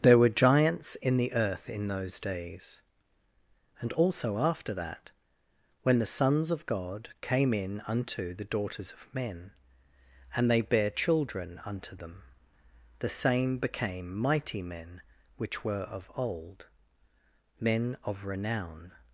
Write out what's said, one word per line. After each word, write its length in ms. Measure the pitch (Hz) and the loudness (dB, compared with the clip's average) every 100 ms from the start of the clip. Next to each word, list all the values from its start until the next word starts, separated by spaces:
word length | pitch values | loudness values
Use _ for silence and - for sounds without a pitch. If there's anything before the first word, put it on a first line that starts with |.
"There 140 | 127 120 | 10 10
were 120 | 120 | 8
giants 640 | 110 131 139 156 170 - | 6 6 8 4 0 -8
in 220 | - 131 127 | -4 0 2
the 140 | 123 | 2
earth 360 | 120 104 92 - | 0 0 -2 -8
in 180 | 107 101 | -6 -4
those 320 | 98 95 - | -2 -4 -4
days; 640 | 101 92 85 92 - - _ _ _ _ _ _ _ _ _ - | -4 -6 -8 -12 -14 -16 _ _ _ _ _ _ _ _ _ -10
and 120 | 117 | -4
also 460 | - 180 - 117 104 | 2 2 2 -2 0
after 340 | 147 160 - | 0 0 -6
that, 380 | 92 82 - - _ _ _ _ _ _ _ | -6 -6 -8 -16 _ _ _ _ _ _ _
when 160 | 131 123 | 2 4
the 80 | 110 | 4
Sons 420 | - 135 147 160 | 2 4 2 0
of 160 | 160 | -4
God 440 | - 107 90 104 - - | -2 -4 -4 -8 -12 -14
came 320 | - 131 135 | -2 2 2
in 280 | 107 95 104 | 2 -2 -6
unto 520 | - 117 123 - 90 | -2 -2 -2 -4 -6
the 120 | 92 | -6
daughters 460 | 101 107 104 - 92 | -4 -2 -2 -6 -10
of 220 | - - | -12 -10
men, 380 | 131 123 87 90 - _ _ _ _ - - - | -6 -6 -8 -14 -20 _ _ _ _ -20 -20 -8
and 140 | - 120 | 0 4
they 120 | 117 | 4
bare 280 | 110 113 104 | 4 2 2
children 680 | - - 160 135 95 87 87 | 0 2 2 0 -6 -8 -10
unto 300 | 104 98 - | -8 -8 -10
them, 280 | 90 85 90 - - _ _ - - - - | -12 -14 -14 -20 -20 _ _ -20 -20 -20 -6
the 120 | 120 | -2
same 500 | - 139 123 131 127 | 2 2 2 0 0
became 560 | 113 - 107 92 90 | -4 -2 -4 -4 -6
mighty 480 | 98 127 151 - 104 | -2 0 0 -2 -6
men 400 | 87 85 82 87 - _ _ - | -6 -10 -12 -18 -20 _ _ -8
which 300 | 113 - 110 | -8 -4 -2
were 160 | 101 | -2
of 260 | 95 101 - - | -4 -8 -8 -4
old, 520 | 123 85 85 98 - _ _ _ _ _ _ _ _ _ | -4 -4 -8 -16 -20 _ _ _ _ _ _ _ _ _
men 380 | 113 113 120 131 | 0 2 0 -4
of 200 | - 98 | -6 -6
renown." 680 | 98 95 104 113 85 80 87 - - | -6 -4 -2 -2 -4 -10 -16 -20 -20